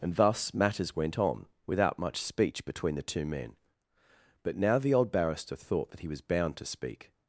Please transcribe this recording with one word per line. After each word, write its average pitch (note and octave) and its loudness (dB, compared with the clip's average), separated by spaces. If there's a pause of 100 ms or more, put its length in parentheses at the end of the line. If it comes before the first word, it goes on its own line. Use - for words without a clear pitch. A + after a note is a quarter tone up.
And F2 -2
thus G#2+ 4
matters G2+ 2
went D#2+ 0
on C2+ 0 (200)
without F#2+ 2
much - -4
speech - -2
between D#2 -2
the C#2 -4
two D2+ -4
men. C2+ -6 (880)
But - -2
now G#2 4
the C#3 2
old B2 4
barrister D#2+ 0
thought - -2
that - -18
he E2 -8
was D2 -6
bound F2 0
to - -12
speak. - -10 (160)